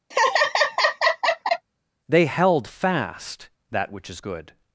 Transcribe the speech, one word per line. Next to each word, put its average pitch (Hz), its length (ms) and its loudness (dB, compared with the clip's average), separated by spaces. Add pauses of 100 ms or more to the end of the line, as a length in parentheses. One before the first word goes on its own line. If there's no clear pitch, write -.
(2000)
They 165 160 6
"held 160 420 0
fast - 840 -6 (220)
that 98 200 -4
which 101 180 -14
is 90 120 -14
good." 85 380 -10 (180)